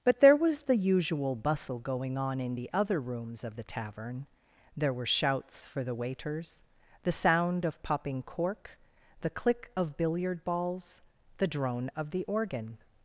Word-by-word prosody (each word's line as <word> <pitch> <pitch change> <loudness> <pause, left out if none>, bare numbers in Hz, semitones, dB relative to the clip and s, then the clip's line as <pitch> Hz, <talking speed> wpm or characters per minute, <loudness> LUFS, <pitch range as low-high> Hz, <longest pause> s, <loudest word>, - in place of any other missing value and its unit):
But 250 - +5
there 280 0 +12
was 310 -1 +3
the 270 -3 +3
usual 170 - +2
bustle 130 0 -1
going 130 +1 -3
on 135 -1 -1
in 125 -1 -3
the 125 0 -6
other 200 -3 +2
rooms 115 -2 -6
of 115 -1 -8
the 115 0 -9
tavern; 115 +4 -8 0.5
there 145 -2 +1
were 125 -1 -6
shouts 135 +2 +2
for 135 - -5
the 125 -1 -4
waiters, 130 +7 -5 0.4
the 175 - +2
sound 175 +2 +5
of 160 -3 -3
popping 140 -3 -2
cork, 175 +9 -5 0.4
the - - -1
click 240 0 0
of 165 -6 -1
billiard 170 +1 -1
balls, 175 +1 -3 0.4
the 195 - +3
drone 130 -5 -2
of 155 -1 -5
the 185 +2 -2
organ. 130 - -3
150 Hz, 165 wpm, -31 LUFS, 125-180 Hz, 0.5 s, there